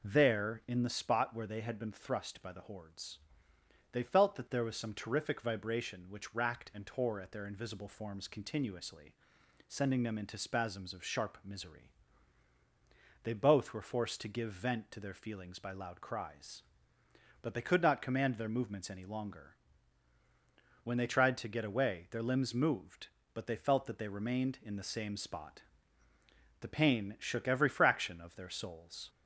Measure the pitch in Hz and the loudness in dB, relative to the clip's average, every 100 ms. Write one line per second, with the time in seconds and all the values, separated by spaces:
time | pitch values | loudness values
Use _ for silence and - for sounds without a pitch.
0 | 101 117 135 107 107 113 - 123 120 - | 4 8 8 6 0 -4 0 2 2 -2
1 | - 117 123 113 107 110 113 107 110 - | 2 2 2 -2 -4 -4 -4 -4 -6 -8
2 | - 117 - - 92 90 - 98 80 87 | -2 -2 -2 -12 -12 -12 -12 -14 -14 -14
3 | - - - - _ _ _ - _ 123 | -14 -14 -20 -20 _ _ _ -20 _ -4
4 | 123 190 202 - 123 123 113 - 113 104 | 6 8 8 6 -4 0 0 -2 -6 -6
5 | 113 139 151 139 120 110 107 117 - 90 | 0 0 2 -2 -2 -2 0 -2 -2 -10
6 | 90 104 - 117 120 117 - 104 98 - | -12 -12 -6 -2 0 -2 -10 -12 -8 -2
7 | 123 104 92 107 101 98 117 104 98 - | 0 -2 -6 -8 -8 -6 -8 -8 -12 -10
8 | 107 98 - - 101 151 123 90 - 78 | -8 -8 -8 -10 -4 -2 -2 -4 -12 -14
9 | 73 _ _ _ _ _ - - 139 131 | -20 _ _ _ _ _ -14 0 2 4
10 | 120 110 101 104 - 120 113 95 90 92 | 2 -2 -6 -8 -2 0 0 -4 -10 -10
11 | - - 107 - 98 98 90 73 60 _ | -4 -2 -2 -6 -12 -12 -12 -16 -20 _
12 | _ _ _ _ _ _ _ _ _ - | _ _ _ _ _ _ _ _ _ -20
13 | - - 117 110 131 147 - 110 - 123 | -20 -10 -6 4 8 8 6 -10 -2 0
14 | 110 - - 117 113 92 123 117 104 113 | 0 -2 -4 -4 -4 -2 -2 -2 -4 -10
15 | 101 92 110 101 90 90 98 95 92 87 | -10 -8 -10 -8 -10 -10 -10 -8 -10 -10
16 | - 113 82 73 - - - _ _ _ | -6 -6 -6 -10 -18 -18 -20 _ _ _
17 | _ - - - 117 117 - 180 165 135 | _ -20 -20 -8 -4 -4 4 6 6 6
18 | - 127 135 110 110 117 113 101 - 95 | 2 2 2 2 0 0 -2 -4 -8 -10
19 | 92 107 104 82 71 - _ _ _ _ | -8 -6 -6 -10 -18 -20 _ _ _ _
20 | _ _ _ _ _ _ _ - - 120 | _ _ _ _ _ _ _ -10 -2 2
21 | 120 - 131 127 113 117 107 107 131 90 | 4 6 6 4 -4 -4 -2 2 2 0
22 | 85 113 117 131 127 120 156 110 85 - | -6 -4 0 2 2 2 2 0 -4 -18
23 | - _ _ - - 110 - 135 - 110 | -20 _ _ -10 -4 -2 4 4 2 -6
24 | 107 101 110 127 131 127 110 101 - 117 | -6 -4 -2 0 0 -2 -8 -6 -4 -6
25 | 107 101 - 85 76 - - _ _ _ | -4 -6 -6 -8 -8 -18 -20 _ _ _
26 | _ _ _ - - _ 107 - 151 117 | _ _ _ -20 -20 _ -8 4 4 4
27 | 101 95 - 117 - 131 147 - 151 - | -2 -8 -4 -2 0 4 4 6 4 6
28 | - 85 85 - 90 - 95 82 85 - | -4 -8 -14 -12 -10 -8 -8 -10 -14 -14
29 | - _ | -14 _